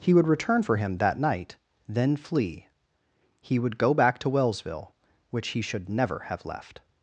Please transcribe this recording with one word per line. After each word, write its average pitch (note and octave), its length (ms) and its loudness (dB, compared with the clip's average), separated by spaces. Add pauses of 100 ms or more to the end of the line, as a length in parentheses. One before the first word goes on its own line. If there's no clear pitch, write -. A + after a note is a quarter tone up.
He F3+ 140 4
would E3+ 120 6
return G#3+ 360 2
for A2+ 140 2
him G2 200 -2
that G2 220 2
night, B2+ 380 -2 (300)
then B2+ 300 0
flee. A#2+ 500 -4 (720)
He B2+ 180 -2
would A#2 180 -2
go B2 160 2
back B2+ 260 4
to C#3 100 -4
Wellsville, A2+ 640 -2 (360)
which A#2+ 200 -4
he A#2 120 -4
should F#2+ 280 -8
never G#2+ 380 -2
have - 180 -8
left. - 340 -12 (240)